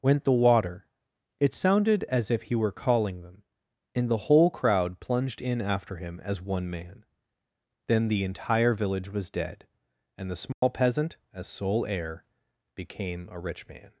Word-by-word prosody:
went 140 Hz, +1 st, +4 dB
the 135 Hz, -, +3 dB
water; 115 Hz, -7 st, +4 dB, 0.5 s
it 140 Hz, -2 st, +3 dB
sounded 205 Hz, +4 st, +3 dB
as 125 Hz, -3 st, -1 dB
if 115 Hz, -1 st, +1 dB
he 120 Hz, -, -2 dB
were 110 Hz, -2 st, +1 dB
calling 105 Hz, -5 st, 0 dB
them, 90 Hz, +4 st, -20 dB, 0.5 s
and 120 Hz, -1 st, 0 dB
the 115 Hz, -2 st, 0 dB
whole 155 Hz, +3 st, +8 dB
crowd 90 Hz, -, +1 dB
plunged 125 Hz, -1 st, -2 dB
in 125 Hz, -1 st, -2 dB
after 100 Hz, -2 st, -3 dB
him 85 Hz, 0 st, -9 dB
as 100 Hz, -3 st, -5 dB
one 95 Hz, -1 st, -3 dB
man. 85 Hz, +2 st, -10 dB, 0.8 s
Then 115 Hz, -1 st, +3 dB
the 105 Hz, -3 st, +1 dB
entire 115 Hz, +5 st, +2 dB
village 95 Hz, -3 st, -3 dB
was 100 Hz, -3 st, -5 dB
dead, -, -, -6 dB, 0.5 s
and 95 Hz, -1 st, -7 dB
the 90 Hz, -, -5 dB
small 130 Hz, -1 st, 0 dB
peasant, 130 Hz, +6 st, 0 dB
as 90 Hz, -1 st, -11 dB
sole 100 Hz, +3 st, -2 dB
heir, 85 Hz, -5 st, -5 dB, 0.5 s
became 90 Hz, +5 st, -8 dB
a 90 Hz, -, -11 dB
rich 85 Hz, -1 st, -8 dB
man. -, -, -18 dB
105 Hz, 165 wpm, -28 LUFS, 95-125 Hz, 0.8 s, whole